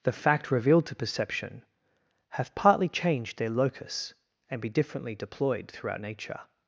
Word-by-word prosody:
The 130 - +2
fact 150 +2 +2
revealed 140 +6 +6
to - - -9
perception 485 0 -4 0.7
have - - -6
partly 200 -4 +6
changed 155 -9 -1
their 115 - -2
locus 130 +3 -2 0.4
and 130 -3 -6
be 115 - -4
differently 115 -2 -2
deployed 125 +7 -3
throughout - - -7
nature. 105 0 -9
130 Hz, 145 wpm, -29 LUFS, 115-160 Hz, 0.7 s, revealed